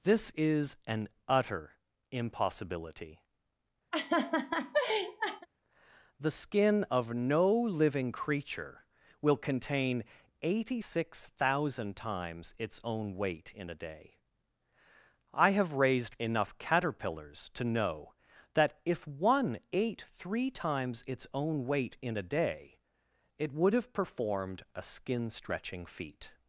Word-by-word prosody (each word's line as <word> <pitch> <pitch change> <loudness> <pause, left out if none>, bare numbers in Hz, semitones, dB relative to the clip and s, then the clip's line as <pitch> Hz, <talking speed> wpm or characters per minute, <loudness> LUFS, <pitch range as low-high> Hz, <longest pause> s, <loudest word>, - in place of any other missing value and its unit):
This 215 +4 +4
is 155 -2 +1
an 110 -1 -2 0.2
utter 105 - +1 0.3
impossibility. 85 -9 -4 3.0
The 155 +2 +1
skin 205 +6 +4
of 120 -2 +1
no 150 - +5
living 155 - +3
creature 145 +1 -4 0.4
will 145 -1 +6
contain 130 -3 0 0.4
eighty 225 +8 0
six 165 -6 -4
thousand 130 -6 0
times 90 -5 -6
its 110 -1 -7
own 110 -4 -3
weight 95 -4 -4
in 95 -4 -11
a 85 - -8
day. 75 0 -12 1.2
I 185 - +8
have 195 -5 +3
raised 130 -4 +4
enough 115 -3 0
caterpillars 75 -2 0
to 125 - -3
know 105 -11 -1 0.4
that 150 -1 +5
if 175 -1 0
one 215 - +3
ate 210 +4 0
three 230 +9 -2
times 130 - -2
its 130 -2 -6
own 140 -1 -1
weight 140 -4 0
in 120 -3 -4
a 100 - -2
day 90 - -2 0.6
it 155 0 -2
would 175 +8 +4
have 245 0 +1
performed 100 - -2
a - - -6
skin 120 -3 -3
stretching 90 -4 -6
feat. 80 -2 -12
130 Hz, 115 wpm, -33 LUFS, 105-160 Hz, 3.0 s, I